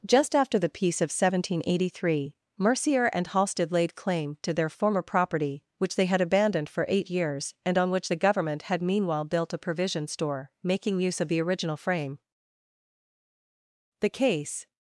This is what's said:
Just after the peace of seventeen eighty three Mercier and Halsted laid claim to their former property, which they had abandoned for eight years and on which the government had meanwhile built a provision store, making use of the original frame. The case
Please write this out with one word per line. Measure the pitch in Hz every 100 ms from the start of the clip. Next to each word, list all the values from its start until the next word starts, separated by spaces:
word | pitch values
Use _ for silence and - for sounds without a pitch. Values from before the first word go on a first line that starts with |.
Just | 208 240 294
after | 285 262 208
the | 170
peace | - 180 -
of | 170
seventeen | - 185 185 - 170 -
eighty | 175 180 -
three | 175 156 143 _ _ -
Mercier | 196 262 302 269 240
and | - 175
Halsted | 190 196 - 165
laid | 175 170
claim | - - 170 147 147
to | -
their | 165 156
former | - 208 196
property, | - 185 180 160 147 143 _ _
which | 185
they | - 185
had | 185
abandoned | 175 190 214 180 151
for | - 156
eight | 196 -
years | 180 160 143 - -
and | 180 180
on | 185
which | 185 -
the |
government | 165 196 208 160 151
had | - 180
meanwhile | 175 208 185 151
built | 151 170 165
a | 170
provision | - 165 185 165 151
store, | - 151 139 139 _
making | 180 190 214 190
use | 185 -
of | 156
the | 165
original | 165 185 165
frame. | 151 - 180 139 139 _ _ _ _ _ _ _ _ _ _ _ _ _ _ _ _ _ _
The | 208
case | - 262 160 147 - - _